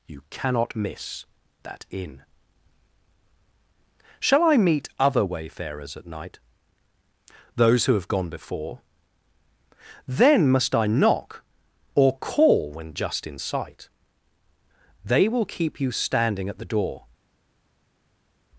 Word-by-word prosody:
You 70 - -15
cannot 120 -3 -2
miss 105 -2 -6 0.4
that - - -13
Inn. 90 -9 -10 2.0
"Shall 280 +4 +4
I 315 -5 +5
meet 165 -9 +2
other 135 -5 +3
wayfarers 80 -5 -7
at - - -15
night? 80 -2 -12 1.2
Those 120 0 +5
who 130 - +3
have 95 -2 -3
gone 95 -4 -2
before. 80 -2 -9 1.3
Then 165 - +5
must 130 -1 +2
I 110 -1 +2
knock, 105 - +1 0.5
or 135 -2 +4
call 295 - +3
when 80 0 -12
just 75 - -4
in 70 -3 -11
sight? - - -6 1.1
They 120 - +3
will 230 0 0
keep 165 -6 -5
you 130 -2 0
standing 105 -4 -1
at 100 - -9
the 115 - -9
door. 110 -3 -3
115 Hz, 115 wpm, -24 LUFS, 90-140 Hz, 2.0 s, I